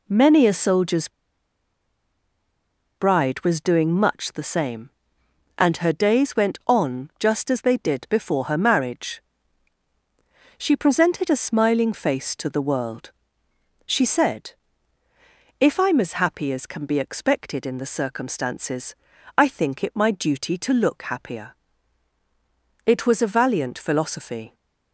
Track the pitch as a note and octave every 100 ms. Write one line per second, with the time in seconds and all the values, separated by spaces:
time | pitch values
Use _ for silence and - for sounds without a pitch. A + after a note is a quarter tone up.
0 | _ G#3 C#4+ D#4 A#3 F#3 G#3 F#3 F3+ E3+
1 | - _ _ _ _ _ _ _ _ _
2 | _ _ _ _ _ _ _ _ _ _
3 | G3 F#3 C3 C3 F3+ E3 - E3+ D#3+ F3
4 | G#3 - - - - F3 C#3 A2+ B2+ _
5 | _ _ _ _ _ - F3 D#3+ F3 D#3+
6 | G#3 A#3 C#4 - G3+ - - G#3+ C#3+ B2+
7 | C3+ _ G#3+ A3 - B3+ B3+ B3+ E3+ C3+
8 | - G#3+ - C#3+ B2+ D3+ A3+ F#3 B2+ B2
9 | - - _ _ _ _ _ _ _ _
10 | _ _ _ _ _ _ - C#4+ D4 C4+
11 | E4+ E4+ F#4 C#4+ - A3 A3 A#3 A3+ G#3
12 | E3 C3+ - - D3 D3 C#3 C3+ A#2 A2+
13 | - _ _ _ _ _ _ _ - -
14 | B3+ - A#3+ G#2+ - _ _ _ _ _
15 | _ _ _ _ _ _ C#4+ - F#4+ D4+
16 | F3+ - F#3 - C#3+ C3 - E3+ C#3+ C#3+
17 | C3 - - C#4 - C#3 C3+ B2+ C3+ -
18 | C3+ - B2+ - B2+ - - B2+ - -
19 | _ _ - - C#4 - C#3+ C3+ F#3+ G#3+
20 | A3 F#3+ D#3+ C#3 - F3+ - B3+ F#3 -
21 | - B2 - A#2 G#2 _ _ _ _ _
22 | _ _ _ _ _ _ _ _ - A#3
23 | B3 A3+ A3 A3+ B3+ G3 B2+ - - D3+
24 | D#3+ - - A#2 A2+ _ _ _ _